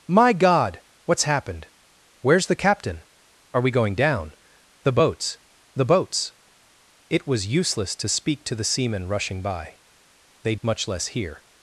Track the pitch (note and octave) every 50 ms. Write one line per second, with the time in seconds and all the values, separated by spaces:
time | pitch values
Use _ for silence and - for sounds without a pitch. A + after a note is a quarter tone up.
0 | _ - E3+ G#3+ A#3+ B3 A3+ D#3+ F3+ F3+ F3 D#3 B2 G2 F2 - _ _ _ _
1 | _ - E3+ - - D3+ D3 C3+ - - F2 D#2+ D#2 - _ _ _ _ _ _
2 | _ _ _ _ - B2+ D#3+ F#3+ F3+ - F#3 - - F#3+ G#3 - - A2 E2+ D#2+
3 | - _ _ _ _ _ _ _ _ _ - B2+ B2 C3 A#2+ B2 A2+ G#2 G2 F2+
4 | C3 D#3 C#3+ F#2+ D#2 D2+ - _ _ _ _ _ _ _ _ _ _ C#3 B2 C#3
5 | E3 C3 E2 _ - - - _ _ _ _ _ _ _ _ C3 C3+ A#2 E3+ F#3+
6 | D3+ - - - - - _ _ _ _ _ _ _ _ _ _ _ _ _ _
7 | _ _ D#3+ - - D3 C3 A2 F#2+ G2+ A#2+ E3+ F3+ - - - G2 - - -
8 | - G#2+ - - _ D#3 D3 - _ - B2+ G#2+ A2 - - C3+ B2+ A#2 A2 F#2+
9 | F2+ F2+ G#2 G2+ - - G2 F#2 F#2 G2+ F#2 E2+ D#2 - - _ _ _ _ _
10 | _ _ _ _ _ _ _ _ - A2+ A2+ G#2 - A2+ A2 - - - G2 E2+
11 | - - - B2+ G2+ D#2+ D2+ - _ _ _ _